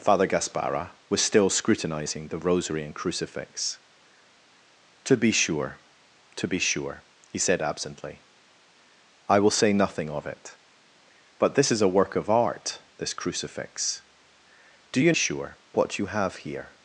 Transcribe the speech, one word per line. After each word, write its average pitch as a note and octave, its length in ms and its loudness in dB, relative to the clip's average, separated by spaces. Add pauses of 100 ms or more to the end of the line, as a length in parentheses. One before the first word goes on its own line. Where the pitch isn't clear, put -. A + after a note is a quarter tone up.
Father G2 240 4
Gaspara E2 680 -2 (160)
was F#2+ 120 0
still G#2 260 4
scrutinizing D#2 800 -2
the E2+ 100 -8
rosary E2 440 0
and D2+ 120 -12
crucifix. - 800 -6 (1300)
"To - 120 6
be A2+ 160 4
sure, D2 480 -2 (580)
to G#2+ 100 -4
be F2+ 100 -2
sure," D2 460 -4 (260)
he - 80 -8
said F2+ 240 0
absently; D2+ 640 -8 (1040)
"I G2+ 100 6
will G#2 120 6
say G#2+ 220 4
nothing F#2+ 360 0
of D2 160 -6
it; - 320 -12 (800)
but G2 160 2
this C#3 180 4
is A2 120 2
a G2+ 40 6
work F#2+ 280 2
of F2+ 160 0
art, A2 500 0 (160)
this - 160 -6
crucifix; - 880 -6 (920)
do B2+ 100 0
you E3 120 6
sure C#2+ 460 -4 (140)
what - 260 0
you G#2 80 -2
have F#2+ 300 -4
here? C#2 380 -12 (100)